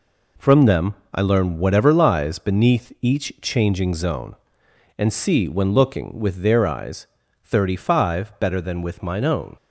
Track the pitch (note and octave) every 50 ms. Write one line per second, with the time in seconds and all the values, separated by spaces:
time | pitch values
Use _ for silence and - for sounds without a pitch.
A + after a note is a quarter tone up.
0 | _ _ _ _ _ _ _ - - C#3 C#3 D3+ C#3 A2 F#2+ E2 E2+ G2+ G#2 _
1 | _ _ - - G2+ F#2+ G2 F#2+ F#2 F#2 E2+ D#2+ F2+ F#2+ F#2+ G2+ A2+ C#3+ D#3 E3+
2 | E3+ B2+ F#2+ D#2 C#2+ D#2 D#2+ - _ G2+ G2 G#2 A2+ B2 B2 A2+ - - - _
3 | - B2 C3+ D3 - - - _ - - - B2 G#2+ G#2 F#2+ F#2 F#2+ F2+ F2 D#2
4 | F2 F2 D#2 B1+ A1+ G#1 - _ _ _ _ _ _ _ _ _ _ _ _ -
5 | G#2 A2 - - - G#3 F3+ B2 F#2+ C#2+ D#2 F#2+ F#2+ F#2+ G2+ B2+ C3 C3 - D#2+
6 | A#1+ G1+ - - A2 G2 F2 F2+ F2 G#2+ A2+ A#2+ G#2 E2 C#2 A1 G1+ A#1 D#2 -
7 | - _ _ _ _ _ _ _ _ _ - G#2+ G2 F#2 F#2 F2+ - - E3+ D#3+
8 | A2 F2 E2+ F2 G#2+ - - _ G#2 F#2 F2+ F#2 D#2+ F#2 F2 F2 E2+ F2 E2+ -
9 | - F2 F2 G2+ B2 D#3 D3+ F2+ A#1 G1+ G1+ _ _ _